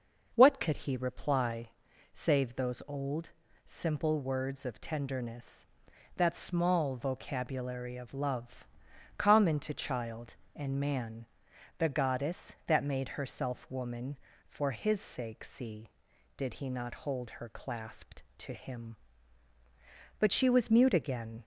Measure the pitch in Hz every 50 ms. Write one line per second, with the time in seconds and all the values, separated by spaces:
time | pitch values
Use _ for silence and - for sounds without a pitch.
0 | _ _ _ _ _ _ - - 247 285 - - - - 147 - - 143 131 123
1 | 131 127 - - - 147 143 131 123 117 117 117 117 - _ _ _ _ _ -
2 | - _ - - - - 147 139 135 120 120 - 127 123 123 - - - 143 139
3 | 139 139 143 160 165 - - _ _ _ - _ _ - - - - 160 156 143
4 | - 156 156 151 131 131 131 131 131 135 139 - - 127 113 - - - 160 147
5 | 139 131 135 131 120 117 113 120 - - - - - _ _ _ - - - -
6 | - - - - 180 170 - - - - 175 170 170 180 180 175 151 139 131 120
7 | - 135 131 - - - 147 127 127 123 131 131 123 127 123 123 123 123 123 123
8 | 123 120 - 135 143 143 135 120 120 - - - - - - - - - - -
9 | - - - - - 202 214 220 208 170 151 147 - - 147 - - - 139 123
10 | 117 117 113 113 120 113 - - - - _ 185 143 135 135 139 143 147 143 131
11 | 117 113 113 113 117 _ _ _ _ _ - - - - - - 165 151 131 -
12 | 139 131 127 127 139 156 180 - - - - _ _ - 160 139 - 143 139 135
13 | 135 - - - 139 - - - 143 127 123 - - - 127 131 123 120 120 120
14 | 123 135 143 - - - - - _ - - - 147 139 120 - - 214 220 196
15 | - - - - 120 113 110 _ - - - - 120 113 110 107 113 - _ _
16 | _ _ _ _ _ _ _ - 139 127 - - 143 131 127 127 123 120 - -
17 | - 147 135 127 123 120 - - 123 113 _ - - - 120 113 110 113 - -
18 | - _ - - - - - - - - 123 - - - 127 117 117 113 110 _
19 | - - _ - - _ - - _ _ _ _ - - - - - - - -
20 | - - - - 214 202 - - 262 254 240 254 233 - 220 233 254 262 - 160
21 | 120 - 127 117 113 110 113 117 -